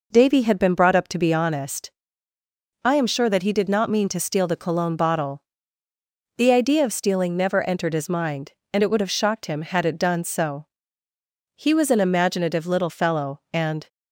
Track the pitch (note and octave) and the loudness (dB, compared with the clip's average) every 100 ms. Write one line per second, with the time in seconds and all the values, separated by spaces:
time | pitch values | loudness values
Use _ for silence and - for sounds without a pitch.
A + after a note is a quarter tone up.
0 | _ A#3 C4+ C#4 A3+ F#3+ F#3 F3+ F3+ F#3 | _ 4 6 4 2 2 2 4 4 4
1 | F3+ E3+ E3 D#3+ E3 D3 C3+ - - _ | 0 -2 0 2 0 -4 -6 -10 -14 _
2 | _ _ _ _ _ _ _ _ A#3 D4 | _ _ _ _ _ _ _ _ 0 2
3 | B3 - A#3 G3 F#3+ G#3 F#3+ G3+ A3+ G#3+ | 0 0 0 2 0 0 0 0 0 0
4 | G3 F3 - G3 F3 E3+ - E3+ E3+ D#3+ | -2 -4 -2 0 0 -2 -2 -2 -2 0
5 | E3 D#3+ C#3 C#3 _ _ _ _ _ _ | 0 0 -4 -8 _ _ _ _ _ _
6 | _ _ _ - B3 B3 A#3+ D#4 C4 - | _ _ _ 2 4 4 2 2 0 -2
7 | G3+ F#3+ F3+ F3 F#3+ G3 - F3+ E3+ D#3 | -2 0 -2 -2 0 0 -2 -2 -2 -4
8 | D3 F3 E3 C#3+ C#3+ _ _ G#3 G3+ G#3+ | -4 -4 -4 -6 -12 _ _ -2 0 0
9 | F#3+ - G#3 A3 - D3 D#3+ F3+ E3+ D#3+ | -2 -2 -2 -2 -6 -8 -2 -2 -2 0
10 | F3+ F3 E3+ - D#3+ C#3+ D3+ _ _ _ | -2 -2 -4 -4 -4 -6 -14 _ _ _
11 | _ _ _ _ _ _ C#4+ D#4 D4 A3+ | _ _ _ _ _ _ 0 2 2 2
12 | F#3 F3+ F3+ F#3 E3+ E3 E3+ F3+ F3 - | 2 2 0 0 -2 -2 -2 -2 -2 -2
13 | E3+ D#3+ C#3 C#3+ _ E3 D#3+ D#3 - _ | -2 0 -4 -8 _ -4 -4 -4 -10 _
14 | _ | _